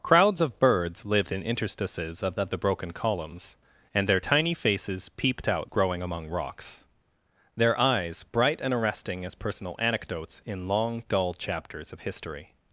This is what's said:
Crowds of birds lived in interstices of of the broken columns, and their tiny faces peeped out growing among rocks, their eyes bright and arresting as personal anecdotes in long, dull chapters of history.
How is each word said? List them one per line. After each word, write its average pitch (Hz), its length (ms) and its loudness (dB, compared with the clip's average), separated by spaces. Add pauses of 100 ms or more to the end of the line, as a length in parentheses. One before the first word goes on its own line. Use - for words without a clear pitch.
Crowds 175 380 6
of 147 160 0
birds 90 480 4
lived 104 260 2
in 95 120 -2
interstices 90 800 -4
of 95 140 -2
of 95 120 0
the - 80 -2
broken 90 360 0
columns, 87 640 -4 (360)
and 98 160 2
their 95 120 4
tiny 156 360 2
faces 98 540 0
peeped - 400 -2
out 87 240 -2
growing 90 380 2
among 85 240 -6
rocks, - 580 -6 (720)
their 117 240 4
eyes 104 440 0
bright 123 380 2
and 131 140 0
arresting 104 500 -2
as 90 80 -8
personal - 460 -6
anecdotes 101 680 -4
in 92 220 -6
long, 113 400 0
dull 92 260 2
chapters - 580 -8
of - 100 -14
history. 78 520 -8 (200)